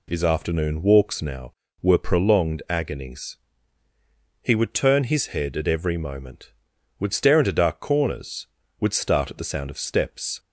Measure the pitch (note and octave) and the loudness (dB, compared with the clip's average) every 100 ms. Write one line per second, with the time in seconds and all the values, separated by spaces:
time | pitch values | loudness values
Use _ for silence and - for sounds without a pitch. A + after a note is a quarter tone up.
0 | - E2+ E2 D#2+ - E2 D#2 D#2 F#2+ G#2+ | -4 0 2 2 0 0 0 0 6 6
1 | - - D2+ C2 B1+ _ _ _ F#2 F2 | 6 -4 -8 -8 -12 _ _ _ 2 4
2 | - F2+ G2+ G#2 D#2+ D#2 - E2+ D#2 C#2+ | 4 2 4 4 2 -4 -4 -4 -4 -8
3 | C2 B1+ - - _ _ _ _ _ _ | -8 -12 -14 -16 _ _ _ _ _ _
4 | _ _ _ _ - A2 A2+ - C3+ C#3 | _ _ _ _ -2 0 0 0 2 2
5 | B2 D3 - E2 C#2+ C2+ D#2 D#2+ F2 E2+ | 0 -2 -2 -4 -4 -2 -2 0 -2 -4
6 | D#2 C2+ C2 B1+ - _ _ _ _ _ | -4 -8 -12 -16 -20 _ _ _ _ _
7 | G2+ - C#3 D#3 G#2+ F2+ E2+ - - D3 | -4 2 4 4 4 2 2 0 -2 0
8 | B2+ A#1+ - - - _ _ _ G#2+ - | 0 -2 -10 -14 -16 _ _ _ -2 -2
9 | - D2+ C#2+ - E2 D#2 C#2 C2+ - G2+ | 0 0 0 -6 -6 -6 -6 -8 -2 -2
10 | D2 - - - _ | -2 -6 -12 -12 _